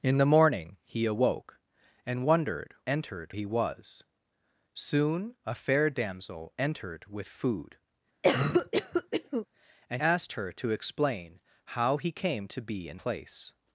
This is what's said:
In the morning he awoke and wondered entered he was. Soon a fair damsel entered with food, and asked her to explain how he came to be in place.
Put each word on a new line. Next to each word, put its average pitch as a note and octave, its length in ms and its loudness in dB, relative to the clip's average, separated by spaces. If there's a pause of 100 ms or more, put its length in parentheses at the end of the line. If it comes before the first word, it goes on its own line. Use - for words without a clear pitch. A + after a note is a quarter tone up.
In C3 140 4
the C#3 80 6
morning C#3+ 580 6
he A2+ 220 -2
awoke G#2+ 540 2 (480)
and B2 180 -4
wondered C#3+ 480 2 (140)
entered A#2 460 -4
he G#2 160 -4
was. G#2+ 560 -4 (720)
Soon D#3+ 640 -2 (100)
a A2+ 80 -4
fair D3 340 2
damsel F#2 720 -6
entered A#2+ 480 -4
with G#2 220 -8
food, - 480 -4 (2000)
and B2 120 -4
asked E3 340 0
her F#2+ 200 -6
to - 180 -2
explain G#2 680 -2 (360)
how B2 200 2
he D#3 160 -2
came A#2 340 -4
to - 140 -8
be G2+ 280 -6
in E2 120 -12
place. - 580 -8 (200)